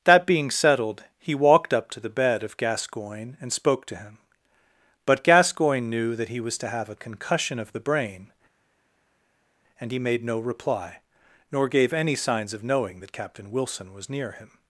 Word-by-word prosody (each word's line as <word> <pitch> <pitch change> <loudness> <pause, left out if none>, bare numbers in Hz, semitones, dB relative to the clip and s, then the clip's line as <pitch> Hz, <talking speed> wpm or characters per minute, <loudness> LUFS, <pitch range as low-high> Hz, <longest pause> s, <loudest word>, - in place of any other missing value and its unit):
That 180 0 +9
being 165 -7 +2
settled, 115 -6 +2 0.2
he 155 - -3
walked 145 +3 +6
up - - -3
to - - -9
the - - -8
bed 130 -2 +1
of 110 - -10
Gascoigne, 110 0 -5
and 125 -3 -6
spoke - - +1
to - - -11
him; 105 +4 -17 0.9
but 135 0 +3
Gascoigne 160 -7 +5
knew 115 0 -2
that 115 -1 -5
he 120 +1 -7
was 115 0 -4
to - - -7
have 115 -2 -6
a 105 - -12
concussion 125 - -3
of 110 -1 -10
the 115 - -8
brain, 110 -10 -3 1.5
and 120 - -9
he 130 - -3
made 120 -1 -1
no 115 -1 -3
reply, 120 +1 -5 0.5
nor 135 -1 0
gave 130 -1 +3
any 160 -2 0
signs 110 -5 -2
of 110 - -11
knowing 120 -8 -2
that 95 0 -19
Captain 100 -2 -12
Wilson 120 -6 -5
was 100 +3 -14
near 135 -5 -6
him. - - -19
120 Hz, 185 wpm, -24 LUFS, 110-135 Hz, 1.5 s, That